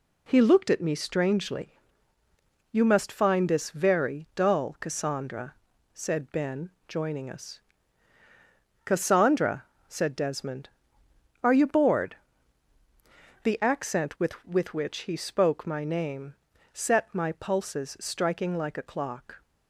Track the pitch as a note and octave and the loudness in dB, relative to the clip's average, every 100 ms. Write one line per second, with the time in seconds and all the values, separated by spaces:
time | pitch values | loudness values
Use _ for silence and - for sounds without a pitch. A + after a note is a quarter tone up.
0 | _ _ - B3+ A3+ F#4+ - - E3 D3+ | _ _ 2 4 8 6 4 0 0 -4
1 | - F3+ F3+ G3+ - C3 - _ _ _ | -2 0 2 2 -2 -8 -10 _ _ _
2 | _ _ _ _ _ _ _ A3 A3+ G3+ | _ _ _ _ _ _ _ 2 6 4
3 | - - G3+ F#3 F3+ D#3+ - D3 F#3+ F3+ | 2 0 2 4 2 0 -2 0 2 2
4 | C3 C#3+ D#3 - F#3+ F3+ B2+ - D#3+ - | 0 -4 -10 0 2 2 -2 -8 -8 -4
5 | D#3 C#3 C3+ A#2 B2+ - _ _ _ - | -4 -4 -6 -8 -12 -16 _ _ _ -12
6 | - D#3+ C#3 D#3 C#3+ C3 F3 _ _ E3 | -4 -4 -4 -6 -4 -6 -10 _ _ -6
7 | D#3 D3 C3 - - - _ _ _ _ | -4 -6 -8 -12 -14 -18 _ _ _ _
8 | _ _ _ _ _ _ _ _ - F#3 | _ _ _ _ _ _ _ _ -2 -2
9 | - F#3 A3+ D4+ C3 C3 _ _ _ - | 4 4 6 4 0 -2 _ _ _ -4
10 | D#3 C3+ C#3 C3+ C#3 C3 - _ _ _ | -4 -2 -6 -4 -10 -12 -16 _ _ _
11 | _ _ _ _ B3 C4 C#4+ D4+ C#4+ C3 | _ _ _ _ 2 4 4 4 4 2
12 | F#2 - _ _ _ _ _ _ _ _ | -2 -10 _ _ _ _ _ _ _ _
13 | _ - - _ A3+ G#3+ A3+ C#4 - F#3 | _ -20 -20 _ -2 0 0 -2 -2 -2
14 | D3+ - E3+ - - F3+ E3+ D#3 D3 - | -2 -2 -4 -4 -2 -2 -2 -4 -6 -6
15 | - D#3+ - - F3 D3 - D3+ D3+ E3 | -8 -8 -4 2 2 2 -6 -6 -4 -4
16 | D#3+ C3+ C#3 - _ _ _ - - A3+ | -4 -8 -14 -20 _ _ _ -10 2 2
17 | - F#3+ E3 - - F#3+ - D3 C3+ - | 2 -4 -4 -4 -2 -2 -2 -8 -8 -10
18 | - - E3+ E3+ F3+ F3 D3+ - - E3 | -12 -2 -2 -2 -4 -4 -6 -8 -10 -8
19 | C#3 B2 - - _ _ | -8 -8 -16 -20 _ _